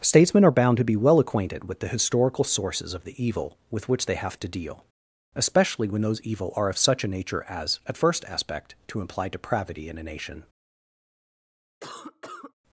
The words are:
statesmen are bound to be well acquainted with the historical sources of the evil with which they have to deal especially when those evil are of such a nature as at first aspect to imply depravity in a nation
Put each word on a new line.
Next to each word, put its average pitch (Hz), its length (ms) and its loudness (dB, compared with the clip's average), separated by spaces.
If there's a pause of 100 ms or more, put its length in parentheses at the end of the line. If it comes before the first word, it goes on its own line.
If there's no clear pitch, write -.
statesmen 175 400 8
are 170 80 10
bound 123 260 4
to 117 60 0
be 113 120 2
well 139 240 6
acquainted 95 500 -2
with - 100 -6
the 104 80 -4
historical 127 560 0
sources 90 520 -4
of 87 80 -10
the - 200 -8
evil 107 360 -4 (100)
with 110 180 -6
which 127 200 0
they 95 80 0
have 92 240 -8
to - 80 -6
deal 85 360 -8 (520)
especially 139 540 2
when 107 120 0
those 110 200 0
evil 107 340 -6
are 101 140 0
of 92 80 -4
such - 260 2
a 117 40 -4
nature 92 400 -4
as 82 380 -6
at - 100 -6
first - 300 0
aspect - 480 -8 (140)
to - 120 -6
imply 92 300 -6
depravity 85 600 -6
in 82 100 -10
a 80 40 -10
nation 76 400 -12 (2250)